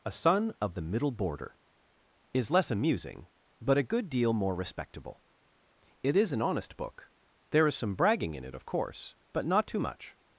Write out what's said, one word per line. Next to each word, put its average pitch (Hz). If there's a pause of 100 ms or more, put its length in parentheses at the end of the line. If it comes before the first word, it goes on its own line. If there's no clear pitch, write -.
"A 104
Son 208
of 95
the 92
Middle 120
Border" 87 (720)
is 120
less 175
amusing, 101 (320)
but 135
a 139
good 226
deal 120
more 98
respectable. - (800)
It 147
is 196
an 117
honest 139
book. - (380)
There 151
is 143
some 101
bragging 147
in 64
it, 65
of 65
course, - (200)
but 131
not 190
too 214
much. - (220)